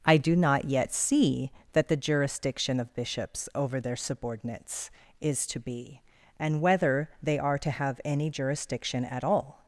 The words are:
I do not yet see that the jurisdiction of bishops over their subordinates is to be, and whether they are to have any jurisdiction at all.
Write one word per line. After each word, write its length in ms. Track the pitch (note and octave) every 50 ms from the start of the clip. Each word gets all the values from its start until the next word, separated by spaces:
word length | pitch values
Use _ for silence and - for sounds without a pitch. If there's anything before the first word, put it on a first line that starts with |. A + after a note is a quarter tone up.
| -
I 120 | D#3+ D#3+
do 180 | D3+ C3+ D#3+ E3+
not 300 | F3 F3 D3 C#3 C#3 -
yet 280 | C3 C3+ C3 - - -
see 580 | - - - C4+ D4+ B3+ C#3+ B2+ B2+ C3 C3 - - - - -
that 140 | D#3 D3+
the 80 | - D#3+
jurisdiction 840 | C#3+ - - D3+ C#3+ C#3 C#3 - - - C#3 B2+ - - - C3 B2+
of 160 | A#2+ A#2+ _
bishops 520 | - A#2+ - - A#2+ A2+ - - - - - _
over 260 | - C#3+ B2+ C3 C3
their 160 | A#2+ B2 B2
subordinates 920 | - - - C#3 _ - A#2+ A#2 A2 - A#2+ A2+ - - - - - - - - - - - _ _
is 260 | - D3+ C#3 - -
to 120 | - - B2
be, 420 | A#2 B2+ A#2+ A#2+ B2 - D3 - _ _ _ _ - - _ -
and 220 | D3+ D#3 D#3 D3+
whether 480 | D#3 F3+ F#3+ F3+ F3+ C#3+ C3 C#3 D#3 - - -
they 160 | - D3+ D3+
are 220 | C#3 C#3 C#3+ C#3+
to 140 | C#3 - D#3
have 280 | B2 - C#3+ C#3 B2+ - -
any 240 | D3 C#3+ C#3+ D3+ D#3+
jurisdiction 760 | D3 - C3+ C3+ D3 D3 - - C3 A#2+ - - - B2+ B2
at 200 | - C3 B2+ B2+
all. 340 | D#3 G#3 D#3+ - - - - _